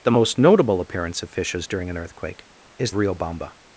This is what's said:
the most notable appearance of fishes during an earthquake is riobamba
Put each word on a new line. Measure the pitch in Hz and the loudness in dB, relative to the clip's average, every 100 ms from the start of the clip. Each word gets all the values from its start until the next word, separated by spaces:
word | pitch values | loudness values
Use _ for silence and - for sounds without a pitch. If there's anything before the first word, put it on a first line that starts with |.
the | 123 | 4
most | 120 113 - | 4 2 4
notable | 147 208 127 92 | 6 6 4 0
appearance | 87 95 85 85 | -2 -4 -4 -6
of | 87 | -8
fishes | - 90 90 85 | -6 -4 -6 -6
during | 95 87 | -6 -4
an | 85 | -8
earthquake | 82 - 80 85 - - - - | -10 -10 -10 -10 -20 -20 -20 -6
is | 120 | -4
riobamba | 101 101 90 82 85 78 - _ | 0 -2 -2 -4 -6 -10 -14 _